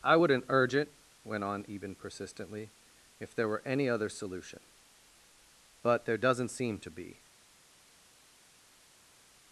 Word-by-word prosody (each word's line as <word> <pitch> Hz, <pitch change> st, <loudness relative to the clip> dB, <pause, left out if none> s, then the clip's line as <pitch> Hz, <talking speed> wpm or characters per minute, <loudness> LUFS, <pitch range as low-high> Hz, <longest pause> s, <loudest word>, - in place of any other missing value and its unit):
"I 160 Hz, -, +9 dB
wouldn't 140 Hz, -7 st, +6 dB
urge 130 Hz, -1 st, +5 dB
it," 145 Hz, +1 st, +1 dB, 0.3 s
went 105 Hz, -2 st, -4 dB
on 100 Hz, +1 st, -3 dB
Eben 100 Hz, -2 st, -10 dB
persistently, 105 Hz, +4 st, -11 dB, 0.5 s
"if -, -, -13 dB
there 115 Hz, -2 st, +1 dB
were 110 Hz, 0 st, -2 dB
any 135 Hz, 0 st, +1 dB
other 110 Hz, -3 st, +1 dB
solution 95 Hz, -5 st, -10 dB, 1.2 s
but 120 Hz, 0 st, +4 dB
there 115 Hz, -, +2 dB
doesn't 125 Hz, 0 st, +3 dB
seem 120 Hz, -5 st, -3 dB
to -, -, -12 dB
be. -, -, -15 dB
115 Hz, 125 wpm, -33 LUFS, 105-130 Hz, 1.2 s, I